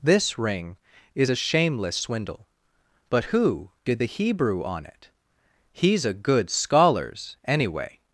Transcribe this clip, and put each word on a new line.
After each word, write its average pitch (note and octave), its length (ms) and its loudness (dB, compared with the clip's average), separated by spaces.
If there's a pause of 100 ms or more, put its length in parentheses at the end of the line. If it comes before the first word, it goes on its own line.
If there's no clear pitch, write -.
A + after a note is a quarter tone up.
This F#3 340 2
ring F#2+ 400 -4 (380)
is C3+ 160 2
a B2+ 60 2
shameless C3 640 0
swindle; - 500 -8 (640)
but B2 160 0
who F#3 460 0 (140)
did A#2+ 160 0
the A#2+ 80 0
Hebrew D3+ 560 -2
on E2 220 -6
it? - 240 -20 (640)
He's F3+ 340 2
a G#2 80 0
good G#2 360 2
scholars, C#3+ 880 2 (100)
anyway." G#2 520 -2 (140)